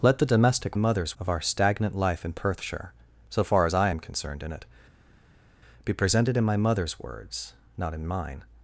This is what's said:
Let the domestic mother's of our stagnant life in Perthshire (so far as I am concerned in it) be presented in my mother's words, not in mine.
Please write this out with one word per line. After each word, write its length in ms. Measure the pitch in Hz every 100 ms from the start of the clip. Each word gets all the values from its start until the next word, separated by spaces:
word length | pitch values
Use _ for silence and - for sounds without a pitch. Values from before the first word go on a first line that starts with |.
Let 140 | 127 135
the 80 |
domestic 520 | 135 113 120 127 - 104
mother's 400 | 110 104 80 -
of 100 | 90
our 120 | 85
stagnant 560 | - - 101 104 107 98
life 280 | 95 85
in 100 | -
Perthshire 580 | - 101 90 - - - - - - -
(so 140 | -
far 240 | 101 98 85
as 80 |
I 160 | 92 98
am 100 | 82
concerned 440 | - - 69 71
in 100 | 78
it) 140 | 78 - - - _ _ - _ - - _ - -
be 80 | -
presented 440 | 101 98 110 117 123
in 80 |
my 120 | 110 104
mother's 400 | 110 107 82 -
words, 540 | 62 57 - - - - _ -
not 160 | 87
in 140 | 80 80
mine. 380 | 92 76 65 - -